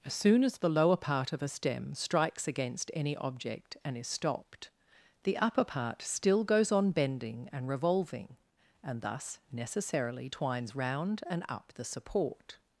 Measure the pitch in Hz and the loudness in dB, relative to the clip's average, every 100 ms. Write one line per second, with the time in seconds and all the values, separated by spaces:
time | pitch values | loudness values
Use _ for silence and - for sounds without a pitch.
0 | - - 208 233 262 - 170 156 165 180 | -8 2 6 6 6 2 2 6 6 6
1 | - 139 131 127 143 - 143 123 135 143 | 2 0 0 -2 -4 -2 -2 -2 -6 -6
2 | - 170 160 - - 139 127 - - 160 | 0 2 2 0 -4 -2 -4 -4 -6 -2
3 | 147 143 135 127 117 113 _ - 147 120 | -2 -2 -4 -4 -6 -8 _ -10 -8 -6
4 | 117 - 160 127 - - - _ _ - | -6 -2 -2 -2 -8 -20 -20 _ _ -20
5 | _ _ - - 226 - 240 135 117 - | _ _ -2 2 2 2 0 -2 -2 -4
6 | - - 196 202 208 214 214 202 196 165 | -6 0 4 4 4 4 6 4 4 2
7 | 139 131 117 113 127 139 127 135 170 185 | 2 0 -6 -8 -8 -6 -4 0 2 2
8 | 170 117 - - _ _ _ _ - 120 | 0 -8 -10 -18 _ _ _ _ -8 -4
9 | 107 117 - - _ 120 120 208 190 147 | -4 -6 -10 -14 _ -8 -4 -4 -2 0
10 | 120 123 127 - 139 123 117 135 127 139 | 0 -4 -10 -4 -2 -2 -4 -4 -2 0
11 | 180 214 349 170 - - - - - - | -2 -4 -4 -4 -4 -8 -8 -12 -10 -10
12 | - 208 151 - - - _ _ | -2 0 0 -4 -18 -20 _ _